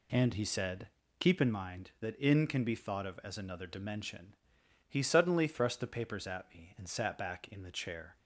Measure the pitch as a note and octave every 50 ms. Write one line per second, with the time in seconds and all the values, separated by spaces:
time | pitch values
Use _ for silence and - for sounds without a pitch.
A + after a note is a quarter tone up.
0 | _ _ - B2 B2+ B2 G#2+ G2 G#2+ - - G#2+ F#2+ F#2 F#2 F#2+ - - _ _
1 | _ _ _ _ - F3+ F3+ - D3 B2 G#2+ G2 F#2 F#2 F2+ F#2 F#2 - _ _
2 | - A2 A2 - C#3 C#3 D3 D3+ D#3 D3 - C3+ A#2 A#2 A#2 - - - G2+ G2
3 | G2 F#2+ F2+ - - G#2 F#2 A2 G2 F#2 F2+ E2+ F#2 F2+ - G2 G2 G#2+ G#2 G#2+
4 | G#2 - - - F2+ G2+ - _ _ _ _ _ _ _ _ _ _ _ - C#3
5 | C3+ - - E3 F3 F3+ F3 E3+ D#3+ D3+ - - B2 A#2+ - - B2+ A#2 - A#2+
6 | A2+ - A2 G2 - G2 F#2 F#2 - _ - F2 E2 F2+ - - F#2+ F2 - -
7 | A2+ G2+ - - G2+ F2+ F2+ - - - G2+ G2 F#2 F2+ - - - F#2+ F2 E2
8 | D#2+ D#2+ - _ _